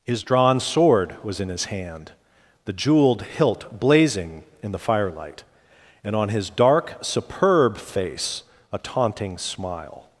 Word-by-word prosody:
His 120 -3 -4
drawn 130 +2 +4
sword 145 +7 +3
was 100 -3 -7
in 100 -2 -5
his 90 -1 -4
hand, 90 -7 -11 0.5
the 105 - -7
jeweled 135 +5 +3
hilt - - -2
blazing 120 - +3 0.2
in 105 - -8
the 95 - -7
firelight, 100 -6 -3 0.6
and 105 +1 -5
on 105 -1 0
his 105 -3 -3
dark, - - +3
superb - - +2
face - - -5 0.3
a - - -5
taunting 105 -7 -4
smile. 85 -4 -9
105 Hz, 135 wpm, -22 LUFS, 90-130 Hz, 0.6 s, drawn